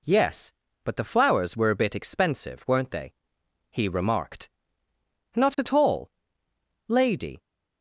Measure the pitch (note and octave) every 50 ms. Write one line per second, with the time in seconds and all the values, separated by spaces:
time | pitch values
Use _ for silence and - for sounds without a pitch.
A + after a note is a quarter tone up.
0 | _ - A#2 - D3 D#2 - - - - _ _ _ _ _ _ _ - - -
1 | A2+ - - A3+ C4 C#4+ F3 G#2 F2+ F2 - A2+ A2 A2 G#2+ G2+ A2+ G#2 - G2+
2 | - - - - F#3+ E3+ C3+ - - - B1 B1+ - - B2+ C3 B2+ - - E2
3 | C2+ B1+ _ _ _ _ _ _ _ _ _ _ _ _ _ - A2 F#2+ E2+ F2+
4 | F2+ A2 A2+ F#2+ D2 - - - - _ _ _ _ _ _ _ _ _ _ _
5 | _ _ _ _ _ _ _ A#3 C4 C#4 - - B3+ - C4+ D4 D4+ F3 G2+ C2+
6 | B1+ _ _ _ _ _ _ _ _ _ _ _ _ _ _ _ _ - A3+ B3+
7 | C4 B3+ G3 C3 F2 D2 C2 - _ _ _ _ _ _ _ _